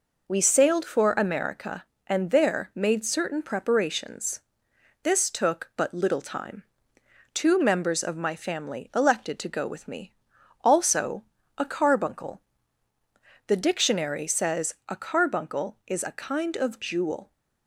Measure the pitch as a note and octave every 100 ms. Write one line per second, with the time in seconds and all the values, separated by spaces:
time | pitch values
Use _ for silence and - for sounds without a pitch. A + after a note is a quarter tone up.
0 | _ _ _ G3 F#3+ - C#4+ E4+ - -
1 | G#3+ - G3 D#3+ - - - F#3 - _
2 | - F#3+ F3+ C4 C#4+ - - - G3+ A3+
3 | A3 D#4 F4 D4+ - G3 - A#3 E3 -
4 | - - - - _ _ _ _ _ _
5 | D4+ G4 - - F3 E3 - - D#3 F3
6 | F#3 C#3+ - - - G#3 _ _ _ _
7 | _ _ _ - D#4 F#4 B3+ F3+ F3 E3
8 | - E3 E3 E3 - D#3+ D3 B2 - A3+
9 | C#4+ A#3 - D3 E3+ - C#3+ E3 - -
10 | F#3+ _ _ _ _ _ - D#4 - D#3
11 | - G3+ _ _ _ - C#4 - D4 C4
12 | E3+ - - - _ _ _ _ _ _
13 | _ _ _ _ - G3 D4 F#4 - F#3+
14 | D3 D3 D#3 - E3+ E3+ D#3+ - - F#3
15 | - D#4+ E4+ F#3+ D#3 C#3 F#3+ _ _ F3+
16 | - - - C#4+ E4+ D#4+ B3+ A3 - E3+
17 | E3+ - - _ _ _